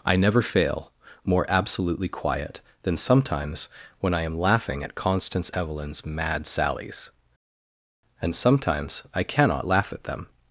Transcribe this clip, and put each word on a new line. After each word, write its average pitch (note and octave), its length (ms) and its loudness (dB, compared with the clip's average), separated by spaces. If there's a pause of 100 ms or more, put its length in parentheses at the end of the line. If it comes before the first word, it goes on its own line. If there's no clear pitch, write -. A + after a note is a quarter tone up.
I F#2+ 100 4
never G#2 260 4
fail - 500 0 (320)
more F#2 260 2
absolutely F#2 580 0
quiet D2 540 -4 (220)
than E2+ 140 0
sometimes D#2+ 720 2 (300)
when F2+ 140 0
I E2 100 0
am D#2+ 160 -4
laughing F2+ 440 2
at - 120 -10
Constance F#2+ 600 0
Evelyn's D2+ 520 -6
mad D#2+ 400 -4
sallies - 640 -2 (1120)
and E2+ 140 -2
sometimes D#2+ 680 2 (100)
I F#2 100 -2
cannot G2 440 0
laugh F#2 260 2
at - 120 -14
them. - 220 -8 (240)